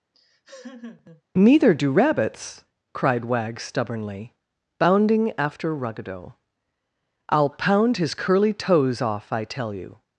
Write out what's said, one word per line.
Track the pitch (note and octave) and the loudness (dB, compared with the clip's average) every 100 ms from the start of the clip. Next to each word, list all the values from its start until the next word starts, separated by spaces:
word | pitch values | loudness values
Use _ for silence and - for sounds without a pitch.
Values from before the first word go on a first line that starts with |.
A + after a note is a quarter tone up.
| _ _ _ _ _ C5+ B3 B3+ A#3 F3 - D#3+ _ F#3 | _ _ _ _ _ -20 -18 -16 -18 -20 -20 -20 _ 4
"Neither | G#3 D4+ C4 | 6 6 6
do | D3+ C#3+ | 4 2
rabbits!" | C#3 C#4+ A#3+ A2 - - - _ _ _ | 2 2 0 -4 -6 -18 -18 _ _ _
cried | - D3 A#2+ A#2 | -2 0 0 -2
Wag | B2 A2+ A#2 | -4 -4 -10
stubbornly, | - C#3 A#2+ A2+ G#2+ G2 A2+ _ _ _ _ _ | -8 -6 -6 -6 -8 -10 -14 _ _ _ _ _
bounding | E3 G3 G#3+ A3 A3 - | 2 4 4 2 0 -2
after | D3 - E3 D3+ | -6 -4 -6 -4
Ruggedo. | A#2+ A2 - F#2+ F2 - _ _ _ _ _ _ _ _ - | -8 -8 -10 -12 -14 -20 _ _ _ _ _ _ _ _ -2
"I'll | D3+ C#3+ | 0 0
pound | - - G3+ A#3 A#3 | -2 0 2 2 0
his | D#3 | -2
curly | - - F#3 G#3+ | -4 0 2 2
toes | G#3 - F3 C3 A#2+ | -2 2 2 2 0
off, | A#2 G#2 - | -4 -4 -4
I | A2+ | -6
tell | A2 - A2+ | -6 -8 -8
you!" | G2+ G#2 G#2 _ | -8 -12 -18 _